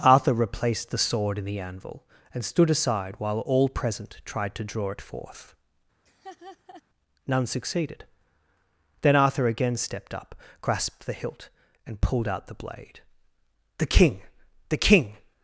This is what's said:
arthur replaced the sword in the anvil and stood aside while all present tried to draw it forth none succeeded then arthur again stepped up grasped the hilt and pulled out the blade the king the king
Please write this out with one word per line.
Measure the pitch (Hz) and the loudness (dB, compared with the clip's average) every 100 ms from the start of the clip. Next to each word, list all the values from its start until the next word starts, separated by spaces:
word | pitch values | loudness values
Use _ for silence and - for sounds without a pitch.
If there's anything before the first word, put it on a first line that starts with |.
arthur | 160 160 - | 8 8 6
replaced | 117 113 - 120 117 - | 0 -2 0 -2 -2 -4
the | - | -4
sword | - 113 104 101 | -2 0 -2 -2
in | |
the | 98 101 | -6 -6
anvil | 92 92 - - _ - _ | -8 -10 -12 -14 _ -20 _
and | 127 | -8
stood | - - 165 | -2 4 4
aside | 156 - 107 95 98 | 4 0 -2 -4 -6
while | 107 107 | -4 -2
all | 123 131 135 | 2 4 4
present | - 120 - 101 - | 2 -4 -4 -10 -14
tried | - 110 101 | -10 -6 -6
to | - | -6
draw | 104 113 98 | -8 -4 -4
it | - | -6
forth | - 64 - - - _ _ _ _ _ _ _ 381 349 349 359 - 370 _ _ _ _ - | -10 -12 -12 -18 -20 _ _ _ _ _ _ _ -20 -18 -20 -20 -20 -20 _ _ _ _ -4
none | 131 127 | -2 -2
succeeded | 131 - 180 156 - - _ _ _ _ _ _ _ _ _ | -6 -6 -6 -6 -10 -20 _ _ _ _ _ _ _ _ _
then | 147 143 | 4 6
arthur | 139 - 123 | 4 2 -2
again | 113 123 117 | 0 -2 -2
stepped | - - - | -6 -8 -10
up | - - - - - | -12 -12 -20 -20 -8
grasped | - 101 - _ - | -4 -2 -4 _ -10
the | |
hilt | 110 - - - _ _ _ - | -8 -8 -10 -20 _ _ _ -14
and | 107 | -2
pulled | - 123 107 | 0 0 -2
out | 92 - | -6 -8
the | |
blade | - - - - - _ _ _ _ _ _ _ - | -14 -14 -14 -18 -20 _ _ _ _ _ _ _ -6
the | 151 | 2
king | - 170 98 - _ - _ _ | 6 6 4 -18 _ -20 _ _
the | 156 | -2
king | - 202 107 104 _ _ | 4 4 4 -12 _ _